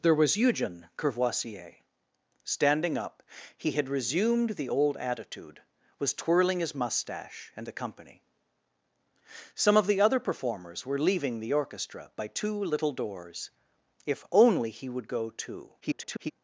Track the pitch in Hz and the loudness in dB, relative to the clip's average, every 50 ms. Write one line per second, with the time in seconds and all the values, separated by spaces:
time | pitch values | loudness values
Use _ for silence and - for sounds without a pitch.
0 | - 170 156 147 156 135 - 196 240 262 214 127 127 101 87 87 - - _ - | 6 4 6 6 4 2 4 2 2 2 2 2 -2 -4 -4 -10 -18 -16 _ -2
1 | - 143 110 117 127 120 110 - - 117 107 92 87 85 - _ _ _ _ _ | -2 -2 0 2 0 0 0 -2 -6 -6 -8 -10 -12 -14 -18 _ _ _ _ _
2 | _ _ _ _ _ _ _ _ _ - - - 151 143 151 156 160 170 147 120 | _ _ _ _ _ _ _ _ _ -8 -2 2 4 4 4 2 0 0 -2 -2
3 | 101 - _ - _ _ - - - - _ _ - 160 113 147 135 131 139 135 | -4 -6 _ -16 _ _ -20 -18 -18 -20 _ _ -4 0 0 0 0 0 -2 -2
4 | 117 107 131 175 214 233 233 240 240 220 214 - 139 120 120 135 147 147 139 139 | -2 0 0 2 2 2 2 2 0 -2 -2 -4 -2 0 2 2 2 2 2 -2
5 | - 127 123 117 107 _ - 104 87 78 76 - _ _ _ _ _ _ _ _ | -2 -4 -4 -4 -6 _ -12 -14 -14 -16 -18 -20 _ _ _ _ _ _ _ _
6 | 143 131 - - - 160 170 175 185 180 185 175 170 147 - 139 123 113 - - | -4 -4 -4 -4 0 2 4 4 4 4 2 -2 -4 -4 -2 -4 -4 -2 -2 -4
7 | - - 95 82 80 - - - - - _ 107 117 117 - - 127 110 - - | -4 -6 -8 -10 -10 -12 -14 -16 -16 -14 _ -10 -10 -10 -8 -8 -8 -8 -10 -14
8 | 82 71 53 _ _ _ _ _ _ _ _ _ _ _ _ _ _ _ _ _ | -20 -20 -20 _ _ _ _ _ _ _ _ _ _ _ _ _ _ _ _ _
9 | _ _ _ _ _ - - - - - _ - - 208 208 208 185 185 208 190 | _ _ _ _ _ -20 -20 -20 -20 -16 _ 0 2 6 6 6 6 4 4 4
10 | 202 226 262 254 254 196 160 - - 123 110 92 90 85 85 - - 131 139 139 | 4 4 4 2 0 -2 -4 -2 -2 -4 -4 -4 -8 -10 -12 -10 -6 -4 -2 2
11 | 147 180 202 170 139 127 117 113 107 113 139 147 143 - - 95 - - - 90 | 2 2 2 2 0 -2 -2 -2 -2 0 0 0 0 -2 -8 -10 -10 -10 -10 -14
12 | - - _ - 107 107 _ - - 214 214 208 202 175 151 147 156 151 135 135 | -14 -12 _ -8 -8 -6 _ -4 -4 -2 -2 -2 -2 -2 0 0 0 -2 0 -2
13 | 123 104 98 90 87 87 87 - - - _ _ _ _ _ _ _ _ _ _ | -4 -4 -6 -10 -12 -12 -12 -12 -14 -14 _ _ _ _ _ _ _ _ _ _
14 | - 151 139 - - - - 196 233 247 196 143 117 113 - - 139 127 123 127 | -4 -4 -4 -4 -4 4 8 8 10 10 8 4 0 -2 -4 -8 -10 -6 -6 -8
15 | 110 113 131 117 113 113 110 - - - 107 87 62 60 _ _ - - 143 - | -6 -4 -4 -4 -4 -4 -6 -10 -10 -8 -10 -10 -10 -14 _ _ -4 -4 -4 -4
16 | - - - - - 151 _ _ | -6 -10 -10 -8 -8 -8 _ _